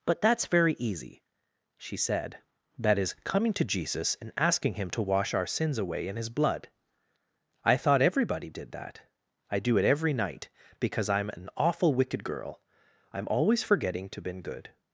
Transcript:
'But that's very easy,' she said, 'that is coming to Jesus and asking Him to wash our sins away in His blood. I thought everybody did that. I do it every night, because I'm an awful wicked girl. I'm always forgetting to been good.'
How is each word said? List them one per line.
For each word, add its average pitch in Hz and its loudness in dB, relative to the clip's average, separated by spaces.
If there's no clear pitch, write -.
'But - 0
that's 233 2
very 170 4
easy,' 82 -6
she - -10
said, 90 -4
'that 107 4
is 95 0
coming 208 0
to 147 2
Jesus 85 -4
and 110 -12
asking 151 0
Him 95 -4
to - -2
wash 95 0
our 92 0
sins 156 -2
away 85 -2
in 98 -6
His 113 -6
blood. 117 0
I 123 6
thought 139 4
everybody 135 0
did 71 -10
that. - -10
I 104 0
do 110 2
it 92 4
every 151 2
night, 98 -4
because 107 0
I'm 101 0
an 90 -10
awful 165 2
wicked 123 0
girl. 69 -8
I'm 101 -6
always 175 2
forgetting 95 0
to - -10
been 90 -6
good.' 69 -10